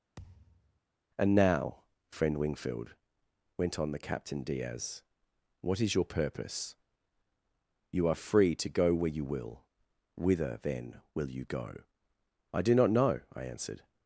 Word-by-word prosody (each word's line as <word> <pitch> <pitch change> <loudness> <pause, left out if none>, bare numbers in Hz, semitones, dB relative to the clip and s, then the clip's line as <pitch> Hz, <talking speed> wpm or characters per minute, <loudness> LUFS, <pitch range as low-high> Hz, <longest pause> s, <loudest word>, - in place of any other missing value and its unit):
"And 100 0 +5
now, 90 -9 +4 0.3
friend 75 -2 +1
Wingfield," 70 -4 -4 0.6
went 90 -1 -1
on 75 -1 -1
the 75 - -5
Captain 70 -1 -5
Diaz, 60 -2 -5 0.6
"what 95 +4 -1
is 105 -4 +3
your 90 -2 +4
purpose? - - -4 1.2
You 90 -2 +2
are 80 - +4
free 95 -6 +5
to - - -2
go 85 -1 +4
where 85 -1 +1
you 75 0 -4
will, 70 -2 -7 0.5
whither 85 -6 +1
then - - -6
will 75 -4 -3
you 65 0 -8
go?" - - -7 0.7
"I - - +1
do 120 - +6
not 125 -3 +7
know," 125 +5 +4
I 65 - -8
answered. 60 -1 -8
80 Hz, 135 wpm, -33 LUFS, 65-95 Hz, 1.2 s, not